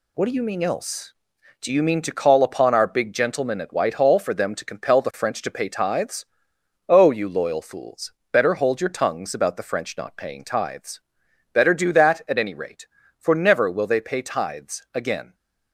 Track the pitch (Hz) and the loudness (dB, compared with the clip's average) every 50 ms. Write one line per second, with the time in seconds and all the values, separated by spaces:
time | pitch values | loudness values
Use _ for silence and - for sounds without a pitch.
0 | _ _ _ - 190 240 262 254 240 214 196 180 170 180 117 - - - - - | _ _ _ -4 -4 -2 -2 -4 -4 -4 -4 -2 -2 -2 -4 -4 -6 -10 -10 -12
1 | - - _ _ _ _ _ _ _ _ _ _ - 123 131 147 151 160 165 165 | -12 -16 _ _ _ _ _ _ _ _ _ _ -8 -2 -2 0 0 0 0 -2
2 | 151 143 - - - 143 135 135 135 - - - 131 127 120 113 107 98 - 127 | -4 -6 -8 0 4 6 6 6 4 2 2 2 2 4 4 4 2 2 0 -4
3 | 120 107 98 - 120 120 - - 135 123 107 95 82 - - 85 95 113 - - | -4 -4 -2 -2 -2 -2 -2 -6 -6 -4 -4 -6 -8 -4 -2 0 0 0 0 2
4 | 139 135 160 196 - - 107 87 98 101 107 - - - 113 101 - - 123 135 | 4 4 4 2 0 -4 -2 -2 -2 -4 -4 -10 -12 -16 -16 -8 2 4 4 4
5 | 131 - - - - 107 104 - - 123 - - 107 98 - - 101 95 113 151 | 4 0 -4 -4 -4 -4 -4 -6 -10 -10 -6 -6 -8 -6 -4 -4 -4 -2 -2 -4
6 | 214 - - - - _ _ _ _ _ _ _ _ _ _ _ _ - 170 185 | -6 -6 -10 -14 -14 _ _ _ _ _ _ _ _ _ _ _ _ 6 8 8
7 | 190 160 123 107 104 98 87 92 87 85 80 78 - - - 87 60 57 - - | 8 8 4 0 -6 -4 -2 -2 -2 0 -4 -6 -8 -10 -16 -16 -16 -16 -16 -16
8 | - - _ _ _ _ - 123 123 160 180 - 143 131 131 - 180 180 180 - | -16 -18 _ _ _ _ 2 2 4 4 0 2 0 0 0 0 -4 -6 -2 0
9 | 135 98 80 82 95 101 - 104 98 87 87 - - - - 87 82 - - - | 0 0 0 -4 -10 -10 -2 0 0 0 -2 -4 -8 -6 -6 -6 -6 -8 -12 -12
10 | 65 - _ - - 80 69 69 67 - 123 117 95 71 65 71 _ - - - | -12 -12 _ -12 -12 -12 -12 -12 -10 -6 -4 -4 -4 -4 -10 -14 _ -18 -18 -18
11 | _ _ _ _ _ _ _ _ _ _ _ 117 123 160 175 156 180 180 160 160 | _ _ _ _ _ _ _ _ _ _ _ 2 4 4 2 0 -2 2 4 6
12 | 156 156 165 - - - 135 120 110 101 82 73 71 - - - - _ _ _ | 6 6 4 0 -4 -4 -2 -2 -2 -4 -6 -12 -14 -14 -14 -20 -20 _ _ _
13 | _ _ _ _ _ - 160 160 175 202 196 127 110 92 87 101 104 98 117 110 | _ _ _ _ _ 0 2 4 4 4 4 4 2 0 0 -2 0 0 0 0
14 | - - 139 131 127 - - 135 104 82 73 76 71 _ - - _ _ _ 127 | 0 -4 -8 -8 -6 -6 -6 -4 -4 -4 -8 -14 -14 _ -16 -16 _ _ _ -6
15 | 120 123 107 78 64 62 _ _ _ _ _ _ _ _ | -4 -4 -6 -6 -8 -14 _ _ _ _ _ _ _ _